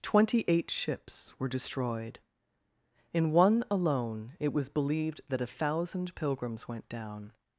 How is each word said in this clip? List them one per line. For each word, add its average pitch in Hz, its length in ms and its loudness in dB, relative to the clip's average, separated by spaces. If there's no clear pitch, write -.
Twenty 214 460 4
eight 170 240 2
ships - 680 -6
were 131 80 0
destroyed. 120 720 -4
In 160 180 4
one 196 380 6
alone 127 680 0
it 147 120 0
was 143 160 0
believed 156 640 -2
that 127 120 -2
a 123 120 -4
thousand 170 640 -2
pilgrims 127 520 -4
went 117 220 -10
down. 104 460 -8